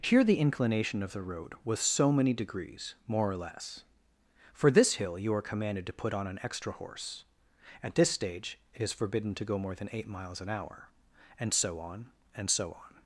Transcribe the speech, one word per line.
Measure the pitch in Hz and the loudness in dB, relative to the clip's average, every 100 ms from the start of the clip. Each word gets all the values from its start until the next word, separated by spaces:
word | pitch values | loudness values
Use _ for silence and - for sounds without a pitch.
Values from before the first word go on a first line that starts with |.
Here | - 240 | 6 6
the | 226 165 | 8 6
inclination | 147 - 120 110 110 107 | 4 4 2 2 0 -2
of | 95 | -4
the | 101 | -6
road | 92 85 80 - | -8 -8 -10 -8
was | 113 110 | -4 0
so | - - 143 | 2 4 4
many | 143 131 | 6 4
degrees | 117 101 98 82 - - - - | 2 -4 -6 -8 -10 -14 -12 -4
more | 110 104 | 0 0
or | 95 | -2
less; | 85 - - - _ _ _ _ _ _ - | -6 -10 -14 -14 _ _ _ _ _ _ -20
for | - 147 | 4 8
this | 135 254 | 8 6
hill | - 95 87 | 2 -4 -2
you | 107 | 0
are | 107 | 0
commanded | - 107 107 101 | 0 -2 -2 -2
to | 92 | -6
put | - 113 | -4 -2
on | 104 98 | -2 -4
an | 92 | -6
extra | - - 110 | -6 -6 -8
horse; | - - - - - - _ _ _ - - | -8 -12 -12 -12 -12 -18 _ _ _ -20 -10
at | 110 | -2
this | - 170 | 4 4
stage | - 98 87 - - _ | 2 -4 -4 -10 -12 _
it | - | -4
is | 107 | -4
forbidden | - 104 110 104 | -2 -2 0 -2
to | 95 | -4
go | 107 101 | -2 -2
more | 95 | -2
than | 92 101 | -6 -8
eight | 110 107 | -8 -8
miles | 95 92 90 | -10 -10 -8
an | 95 | -6
hour, | 107 78 - - _ _ _ - - | -4 -6 -12 -20 _ _ _ -20 -6
and | 113 | 0
so | - 98 82 | 0 0 -4
on, | 85 98 120 _ _ | -8 -10 -14 _ _
and | - 98 | -6 -2
so | - 90 | 0 -2
on. | - - - | -8 -20 -20